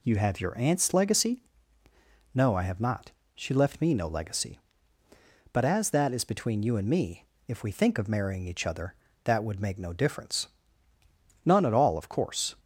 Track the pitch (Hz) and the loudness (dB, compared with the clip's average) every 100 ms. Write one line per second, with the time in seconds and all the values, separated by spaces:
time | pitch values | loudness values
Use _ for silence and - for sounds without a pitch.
0 | 123 104 104 95 92 110 131 180 - 185 | 2 2 2 0 -6 -2 0 2 2 2
1 | 202 214 226 247 _ _ _ _ _ _ | 4 2 0 -4 _ _ _ _ _ _
2 | _ _ _ 127 131 92 92 92 120 - | _ _ _ 2 2 2 -2 -2 -2 -4
3 | - _ _ - - 135 139 - 160 127 | -10 _ _ -14 -2 2 2 2 0 0
4 | 80 80 80 - - - _ _ _ _ | 0 -4 -4 -6 -6 -10 _ _ _ _
5 | _ - _ _ - 120 127 208 208 147 | _ -20 _ _ -6 -2 0 0 0 0
6 | 143 123 - 113 123 107 110 113 98 175 | 0 -2 -4 -4 -2 -2 0 0 0 0
7 | 98 87 _ _ - 120 110 - 233 214 | -2 -8 _ _ -10 -6 -6 0 0 2
8 | 101 104 98 95 90 87 87 85 87 - | -2 0 0 -4 -6 -4 -4 -4 -10 -12
9 | _ _ - 110 110 95 101 98 87 87 | _ _ 0 0 0 -4 -4 -4 -8 -2
10 | 143 - - - - _ _ _ _ _ | -2 -2 -6 -6 -6 _ _ _ _ _
11 | _ _ _ _ 165 196 143 110 139 80 | _ _ _ _ 4 4 6 4 4 2
12 | - - - - - - | -4 -4 -4 -4 -6 -6